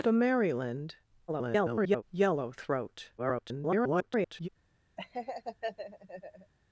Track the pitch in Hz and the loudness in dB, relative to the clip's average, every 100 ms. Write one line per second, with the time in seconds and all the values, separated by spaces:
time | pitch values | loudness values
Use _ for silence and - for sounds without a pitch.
0 | 233 226 247 254 196 123 127 127 156 - | 4 4 4 4 4 2 -2 -4 -6 -12
1 | _ - - 156 123 208 185 120 185 143 | _ -18 -6 -4 2 2 2 2 2 2
2 | - 180 196 151 123 - - 135 110 - | 0 2 2 4 -2 -6 -2 -2 -2 -10
3 | - - 127 123 - 135 147 196 240 170 | -16 -4 0 0 -4 -4 0 2 2 2
4 | - 233 185 - 170 _ _ _ _ - | 2 0 -2 -4 -10 _ _ _ _ -16
5 | 196 247 233 247 233 220 226 202 196 202 | -10 -8 -8 -8 -10 -6 -8 -6 -14 -14
6 | 190 185 180 185 185 _ _ | -16 -16 -16 -20 -20 _ _